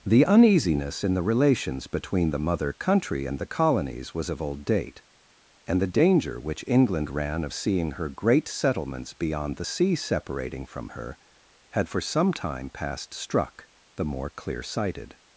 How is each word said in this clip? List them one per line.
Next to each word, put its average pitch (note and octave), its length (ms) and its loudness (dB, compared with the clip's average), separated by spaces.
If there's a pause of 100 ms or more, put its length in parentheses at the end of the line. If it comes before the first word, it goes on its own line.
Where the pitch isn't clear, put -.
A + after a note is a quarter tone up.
The A#2 220 6
uneasiness A#2 760 6
in F#2+ 100 2
the F#2 80 2
relations A2+ 640 2
between E2+ 460 0
the C#2+ 80 -2
mother D2+ 340 0
country D#2 540 0
and C#2 100 -4
the D#2+ 80 -6
colonies D2+ 720 -2
was D#2+ 160 -2
of D2 100 -4
old D2 240 -6
date; G2 380 -2 (640)
and F2+ 120 2
the F#2 140 0
danger D3 460 4
which D2+ 260 -6
England G2 460 2
ran D2+ 320 -2
of D2 100 -6
seeing F2 400 0
her D#2 160 -6
great A2+ 400 2
settlements C2+ 640 -4
beyond D2 460 -4
the E2+ 80 -6
sea - 320 0
separating C2+ 720 -4
from A1+ 220 -10
her B1 280 -10 (540)
had G2 180 0
for F#2 120 -2
some F3 300 2
time C2+ 380 -6
past - 420 -8
struck - 580 -4 (260)
the F2+ 100 -2
more C#2 240 -4
clear B1 320 -8
sighted. E2+ 540 -6 (200)